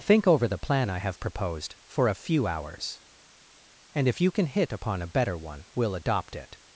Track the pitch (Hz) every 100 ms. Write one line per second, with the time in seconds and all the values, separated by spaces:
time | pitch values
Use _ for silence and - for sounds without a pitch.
0 | - 220 196 151 113 92 - 139 117 90
1 | 98 - - - 95 80 - - - -
2 | 120 98 - 160 98 80 76 80 - -
3 | - - - - - - - - - 151
4 | 131 - 180 - 160 208 165 - 113 92
5 | 85 135 113 85 78 73 - - 113 92
6 | 117 101 - 76 65 - -